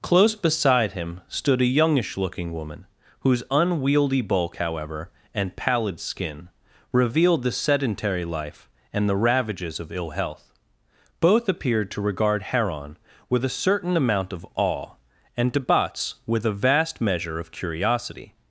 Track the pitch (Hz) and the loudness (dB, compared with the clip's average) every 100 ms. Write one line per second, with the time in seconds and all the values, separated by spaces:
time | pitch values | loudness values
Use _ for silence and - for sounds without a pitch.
0 | - 175 214 220 165 - 139 127 107 95 | 4 4 4 2 -2 2 4 4 2 -2
1 | 85 87 _ - - 127 127 135 160 143 | -6 -8 _ -4 0 2 4 4 4 2
2 | 107 - 92 - 85 82 76 76 - _ | 0 -4 -4 -4 -6 -6 -8 -10 -16 _
3 | _ _ 135 123 - 143 175 170 135 143 | _ _ 0 0 2 2 2 0 2 2
4 | 143 135 104 98 85 - 85 82 76 78 | 2 0 2 0 0 -2 -4 -2 -6 -8
5 | - _ _ 104 95 - - 123 110 82 | -8 _ _ -4 -4 -2 0 0 -2 -6
6 | - - 85 73 87 _ _ _ _ 123 | -12 -6 -6 -8 -16 _ _ _ _ 2
7 | 123 139 175 160 123 - - 143 131 101 | 4 4 4 4 0 -2 0 0 0 -2
8 | 107 90 85 80 76 - _ _ _ 104 | -2 -2 -2 -4 -6 -12 _ _ _ 0
9 | 104 98 117 127 110 95 85 - 82 90 | 2 2 2 2 -2 -4 -6 -6 -6 -4
10 | 82 80 85 76 _ _ _ _ _ _ | -4 -4 -4 -6 _ _ _ _ _ _
11 | _ _ 170 220 226 175 131 113 104 - | _ _ 4 4 2 -2 0 0 0 -2
12 | 104 98 107 104 101 127 104 76 73 80 | -2 0 0 0 0 0 0 -2 -8 -14
13 | _ - _ 123 123 - 185 202 175 175 | _ -20 _ 0 0 -2 0 0 0 0
14 | 127 101 95 90 92 - 98 73 - - | 2 0 -2 -8 -6 0 0 0 -6 -16
15 | _ _ _ - 123 143 131 165 87 - | _ _ _ -2 0 0 0 0 0 -4
16 | - - - 113 110 101 131 143 160 - | -10 -10 -2 0 0 0 2 2 0 -2
17 | 110 87 82 80 85 - 87 80 104 120 | -2 0 -4 -6 -8 -8 -6 -2 0 0
18 | - 71 57 _ _ | -4 -14 -16 _ _